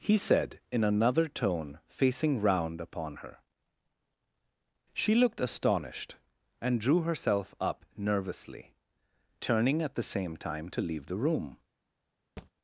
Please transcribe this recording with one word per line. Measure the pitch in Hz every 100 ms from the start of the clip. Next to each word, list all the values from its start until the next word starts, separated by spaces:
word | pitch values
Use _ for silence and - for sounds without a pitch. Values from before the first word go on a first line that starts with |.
he | - 208
said | - 87 71 - _
in | 120
another | 107 104 117 135 160
tone, | - 107 85 76 73 _
facing | - 131 127 156 127
round | 101 92 82 82
upon | 82 87 78 73
her. | - - _ _ _ _ _ _ _ _ _ _ _ _ _ _ _
She | - - 220
looked | 247 -
astonished, | 117 - 120 95 69 - - - _ _ _ _
and | 127 120
drew | 107 175
herself | 165 160 - 101 98 -
up | 92 - _ -
nervously, | 101 101 95 - - 58 - _ _ _ _ _ _ _
turning | - 113 120 156
at | 151 -
the | -
same | 104 90 82
time | - 78 80
to | -
leave | 87 78 71
the | 95
room. | 143 147 73 - _ _ _ _ _ _ _ - - _